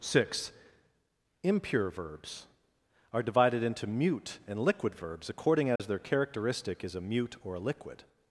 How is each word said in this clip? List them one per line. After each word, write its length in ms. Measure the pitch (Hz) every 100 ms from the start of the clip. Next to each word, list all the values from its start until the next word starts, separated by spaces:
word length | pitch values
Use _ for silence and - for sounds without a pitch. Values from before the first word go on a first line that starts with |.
Six, 480 | - 139 104 - - - - _ _ _ _ _ _ _
Impure 480 | 175 202 - 120 95
verbs 560 | 87 80 76 - - - _ _ _ _ _ _
are 80 | 113
divided 400 | 117 110 123 120
into 240 | 117 113
Mute 540 | 104 110 170 123 - - -
and 120 | 104
Liquid 360 | 143 202 110
verbs, 340 | - 85 82 -
according 400 | - 156 160 135
as 160 | 120
their 140 | 104 98
characteristic 840 | - 139 139 110 113 123 - 90
is 120 | 92
a 60 | 90
Mute 360 | 92 117 120 -
or 100 | 95
a 60 | 90
Liquid. 440 | 107 - - 64 - _ _